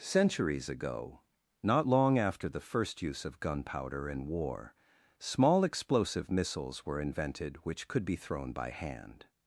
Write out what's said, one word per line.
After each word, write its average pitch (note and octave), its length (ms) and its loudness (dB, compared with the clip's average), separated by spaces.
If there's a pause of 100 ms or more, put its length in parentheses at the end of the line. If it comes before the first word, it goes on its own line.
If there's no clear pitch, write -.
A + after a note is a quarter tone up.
Centuries F2 640 4
ago, B1+ 540 -6 (400)
not B2+ 260 4
long C3 320 6
after F#2+ 300 0
the D2 140 -4
first - 400 -2
use D2 240 -4
of - 160 -8
gunpowder C#2 680 -4
in C#2 200 -4
war, C2+ 460 -4 (440)
small E3+ 460 4
explosive - 680 0
missiles D#2+ 560 -2
were D2 160 -2
invented D2 640 -4
which D#2+ 220 -6
could G#2 180 -2
be F2+ 100 0
thrown C#2 360 -6
by B1 180 -6
hand. A#1+ 560 -10 (200)